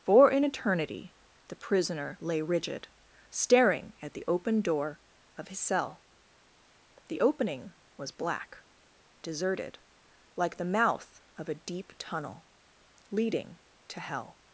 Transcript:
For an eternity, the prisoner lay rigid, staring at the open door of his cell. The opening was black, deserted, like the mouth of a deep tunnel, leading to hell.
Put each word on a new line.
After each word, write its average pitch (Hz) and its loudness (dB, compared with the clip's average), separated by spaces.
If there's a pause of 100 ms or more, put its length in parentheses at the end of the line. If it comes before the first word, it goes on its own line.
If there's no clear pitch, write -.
For 240 10
an 277 4
eternity, 196 -2 (300)
the - -10
prisoner 175 0
lay 165 -2
rigid, 156 -2 (420)
staring 240 4
at 151 -12
the - -10
open 202 0
door 151 -2 (340)
of - -14
his 190 -12
cell. 165 -2 (1040)
The - -6
opening 196 -2 (240)
was 185 -10
black, - -8 (580)
deserted, 165 -4 (560)
like 175 -2
the 175 -6
mouth 190 0 (160)
of 160 -10
a 151 -2
deep 175 -10
tunnel, 151 -10 (640)
leading 202 -2 (300)
to - -14
hell. 135 -10 (140)